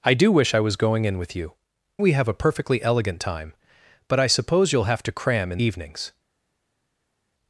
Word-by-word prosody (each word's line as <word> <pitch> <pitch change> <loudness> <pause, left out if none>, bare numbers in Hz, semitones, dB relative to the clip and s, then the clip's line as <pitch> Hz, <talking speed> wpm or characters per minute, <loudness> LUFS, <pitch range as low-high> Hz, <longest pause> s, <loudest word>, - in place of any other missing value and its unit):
"I 125 - +5
do 190 - +5
wish 145 - +4
I - - +5
was 105 -2 0
going 110 +1 0
in 100 -3 -2
with 90 0 -9
you," 85 -4 -8 0.5
we 190 -4 +4
have 135 -4 0
a - - +1
perfectly 135 - -1
elegant 115 -7 -1
time? 80 -5 -8 0.5
But 130 0 +1
I 130 - +3
suppose 175 +9 +3
you'll - - +2
have 115 -3 -2
to - - -4
cram 110 -8 -2
in 90 - -8
evenings." 100 -7 -5
115 Hz, 190 wpm, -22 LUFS, 95-135 Hz, 0.5 s, I